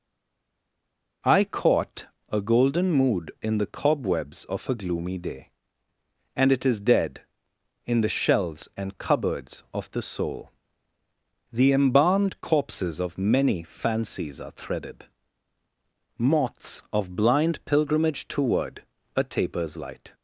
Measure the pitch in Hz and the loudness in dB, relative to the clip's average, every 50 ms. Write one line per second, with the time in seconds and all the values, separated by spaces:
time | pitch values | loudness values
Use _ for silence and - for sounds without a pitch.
0 | _ _ _ _ _ _ _ _ _ _ _ _ _ _ _ _ _ _ _ _ | _ _ _ _ _ _ _ _ _ _ _ _ _ _ _ _ _ _ _ _
1 | _ _ _ _ _ 127 143 185 208 - - - - 165 120 85 90 - _ - | _ _ _ _ _ 4 4 4 4 0 -4 0 2 4 4 4 0 -2 _ -14
2 | - - _ _ _ _ - 107 101 104 117 123 131 139 139 170 185 185 165 135 | -14 -14 _ _ _ _ -4 -4 0 2 4 4 4 4 2 0 0 2 2 4
3 | 131 131 110 87 82 80 - _ - 110 110 104 104 - - - - 143 156 147 | 4 4 2 0 -2 -6 -12 _ -4 -2 0 0 -2 -4 -6 0 0 0 2 2
4 | 127 101 87 82 76 71 76 - - - 95 98 - - 127 107 101 87 87 85 | 0 0 0 0 -2 -6 -10 -14 -8 -6 -8 -6 -4 -4 -4 -4 -2 -4 -4 -2
5 | 85 90 92 90 85 85 69 65 - _ _ _ _ _ _ _ _ _ _ _ | -4 -4 -6 -4 -6 -8 -8 -8 -16 _ _ _ _ _ _ _ _ _ _ _
6 | _ _ _ _ _ _ _ 139 131 135 135 127 - 135 120 101 101 117 120 101 | _ _ _ _ _ _ _ 0 2 2 2 2 2 0 0 2 2 4 4 4
7 | 82 76 67 - _ _ _ _ _ _ _ _ _ _ _ _ _ - 120 117 | 2 -2 -6 -14 _ _ _ _ _ _ _ _ _ _ _ _ _ 0 0 2
8 | 107 104 - - - - 139 110 95 85 78 - - - _ - 98 98 - _ | 2 0 -2 0 2 2 2 2 0 -4 -6 -8 -14 -12 _ -8 -8 -8 -8 _
9 | - - 147 131 107 92 82 71 64 - - - _ _ - 104 - - - 120 | 0 0 0 2 2 -2 -2 -2 -6 -12 -18 -18 _ _ -6 -6 -6 -4 -8 -6
10 | - - - - 90 76 69 60 53 - _ _ _ _ _ _ _ _ _ _ | -6 -6 -4 -4 -4 -4 -4 -8 -12 -16 _ _ _ _ _ _ _ _ _ _
11 | _ _ _ _ _ _ _ _ _ _ - 117 131 139 135 135 139 135 123 139 | _ _ _ _ _ _ _ _ _ _ 0 2 4 4 4 4 2 4 6 6
12 | 151 175 190 202 202 190 - _ - - 160 151 135 - - - 95 85 78 82 | 6 6 4 2 0 -2 -2 _ -2 2 2 2 2 -2 -4 -4 -4 -4 -2 -2
13 | 90 87 - - 95 104 120 135 139 135 104 85 80 - - - - 120 110 113 | -4 -4 -2 -2 2 2 2 4 2 2 0 -2 -6 -12 -12 -4 -2 -2 0 -2
14 | 113 - - - 85 73 69 78 69 69 - - - - 92 82 69 69 - _ | -4 -4 -6 -6 -6 -8 -8 -10 -12 -12 -12 -14 -6 -6 -6 -4 -4 -10 -16 _
15 | - _ _ _ _ _ _ _ _ _ _ _ _ _ _ _ _ _ _ _ | -20 _ _ _ _ _ _ _ _ _ _ _ _ _ _ _ _ _ _ _
16 | _ _ _ - 113 135 160 156 135 - _ _ - - - - _ _ - 107 | _ _ _ 0 2 2 2 2 0 -2 _ _ -8 -8 -8 -8 _ _ -4 -4
17 | 98 90 92 92 104 113 131 147 156 165 160 - _ - 147 147 151 139 151 156 | -4 -2 -2 2 2 4 4 4 2 0 -2 -4 _ 0 0 0 2 2 0 0
18 | 160 160 147 - - _ - - 143 123 98 85 76 65 - - _ _ _ _ | 0 0 -2 -4 -8 _ -4 -2 0 2 0 0 -2 -4 -10 -16 _ _ _ _
19 | _ _ _ 139 135 _ - 117 95 82 - 90 85 78 78 82 71 67 67 - | _ _ _ -4 -2 _ -2 -2 -2 -2 -2 -4 -4 -4 -6 -10 -10 -12 -12 -16
20 | _ - _ _ | _ -20 _ _